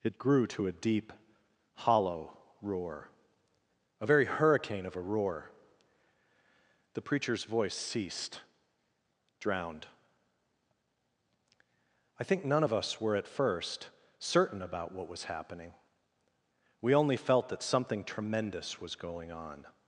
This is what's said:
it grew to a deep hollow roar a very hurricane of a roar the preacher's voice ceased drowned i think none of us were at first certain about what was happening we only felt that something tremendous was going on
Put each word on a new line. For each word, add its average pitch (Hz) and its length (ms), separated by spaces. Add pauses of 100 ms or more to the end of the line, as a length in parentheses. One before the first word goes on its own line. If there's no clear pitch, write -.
it 113 140
grew 131 300
to - 180
a 92 60
deep 107 420 (600)
hollow 90 640 (240)
roar 90 460 (920)
a 110 60
very 143 200
hurricane 117 640
of 90 100
a 90 40
roar 92 520 (1400)
the 110 80
preacher's 131 420
voice 107 320
ceased - 640 (1000)
drowned 85 480 (2250)
i 123 60
think 185 220
none 147 180
of 120 100
us 98 280
were 107 160
at 98 100
first - 640 (320)
certain 170 420
about 87 320
what 92 140
was 85 160
happening 85 500 (1040)
we 123 140
only 143 220
felt 127 320
that - 140
something 120 420
tremendous 107 760
was 87 140
going 85 380
on 78 340 (220)